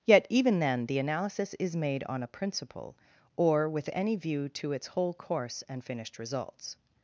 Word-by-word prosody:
Yet 210 Hz, -3 st, +10 dB
even 245 Hz, -4 st, +5 dB
then 125 Hz, -6 st, +2 dB
the 135 Hz, +1 st, +1 dB
analysis 195 Hz, +8 st, -1 dB
is 185 Hz, -2 st, -1 dB
made 140 Hz, -4 st, 0 dB
on 130 Hz, -1 st, -4 dB
a -, -, -6 dB
principle, 195 Hz, +9 st, -6 dB, 0.4 s
or 155 Hz, -2 st, +5 dB
with 150 Hz, -2 st, -3 dB
any 205 Hz, +5 st, +1 dB
view 155 Hz, -7 st, -3 dB
to 145 Hz, +1 st, -5 dB
its 135 Hz, -, -4 dB
whole 180 Hz, -1 st, -1 dB
course 155 Hz, -9 st, -4 dB
and 130 Hz, -2 st, -8 dB
finished 115 Hz, -2 st, -8 dB
results. 115 Hz, 0 st, -6 dB
155 Hz, 180 wpm, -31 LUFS, 135-185 Hz, 0.4 s, Yet